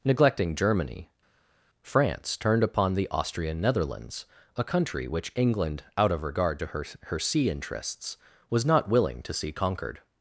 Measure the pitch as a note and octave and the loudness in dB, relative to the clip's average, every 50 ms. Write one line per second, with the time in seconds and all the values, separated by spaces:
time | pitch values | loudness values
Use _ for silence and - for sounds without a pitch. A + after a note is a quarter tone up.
0 | _ C3+ C3 B2 D3+ C3+ - - F#2+ E2 D#2 - F#2+ G#2 A2 F#2+ D2+ B1 - - | _ 2 6 6 6 4 6 2 0 0 2 2 2 4 4 2 0 -2 -6 -12
1 | F2 _ _ _ _ _ _ _ _ _ _ _ _ _ _ _ _ - - C#3 | -14 _ _ _ _ _ _ _ _ _ _ _ _ _ _ _ _ 2 2 4
2 | C#3+ G#2 C#2 - - - - - - A2 A2 A2+ A2+ G#2+ - A2 G2 F#2+ F#2+ F#2+ | 4 4 0 -4 -6 -10 -8 -2 2 2 4 4 4 2 2 2 2 2 2 0
3 | G2 - - - - - - F2+ E2 D#2+ D#2+ D#2+ F2 A#2 B2+ G#2+ D#2+ C#2 A1 G#1 | -2 0 -2 -4 -4 -4 -4 -4 -4 -2 -2 0 0 0 2 2 -2 -2 -4 -8
4 | A1+ - - - - _ _ - _ _ _ - A#2+ - - F3+ E3+ - - C#2 | -10 -12 -12 -14 -14 _ _ -20 _ _ _ -6 -4 0 0 0 0 0 -2 -6
5 | B1+ B1+ D2 E2 - - _ B2 B2+ B2 A2+ G2+ E2+ D#2 D2+ D2 - - _ - | -4 -2 -4 -4 -4 -4 _ 2 2 2 2 2 0 -2 -2 -6 -8 -8 _ 2
6 | G#2+ G2+ F2 D#2 D#2 D2 D2 F2+ F2+ E2+ D#2 C#2+ E2 E2 - D#2 C#2+ - - - | 2 2 2 0 -2 -4 -2 0 0 0 0 -4 -8 -6 -6 -8 -8 -8 -14 -18
7 | - - - D#2+ - - - D#3 C3+ G#2+ D#2 C#2+ - - - A1 - - - _ | -8 -6 -6 -4 -4 -2 0 0 0 0 -2 -4 -6 -8 -10 -8 -8 -10 -12 _
8 | - - - _ _ - _ _ _ _ A#2 A#2 A#2 D3 D#3+ C#3+ - G2 A2 B2 | -12 -14 -14 _ _ -20 _ _ _ _ -2 0 2 4 2 2 2 4 2 2
9 | G#2 C#2+ A#1+ B1+ - - E2+ - - D#2 D2 - F#2+ F#2 F#2 - - A#1 - - | 2 2 -4 -8 -10 -8 -8 -6 -6 -8 -4 -2 0 0 0 -2 -6 -8 -10 -12
10 | _ _ _ _ | _ _ _ _